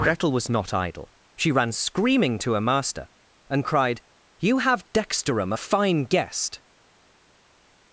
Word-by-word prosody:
Gretel 165 +1 +2
was 125 -3 -1
not 110 -6 -1
idle; 90 -3 -4 0.3
she 165 - +2
ran 130 -4 +2
screaming 190 - +2
to 115 - -1
her 105 - 0
master, 125 +4 0 0.4
and 140 +1 +1
cried: 120 -5 +1 0.4
'You 220 +10 +3
have 260 -1 +1
dexterum 110 - 0
a 110 - -1
fine 190 - +1
guest! - - -1
135 Hz, 135 wpm, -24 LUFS, 115-185 Hz, 0.4 s, You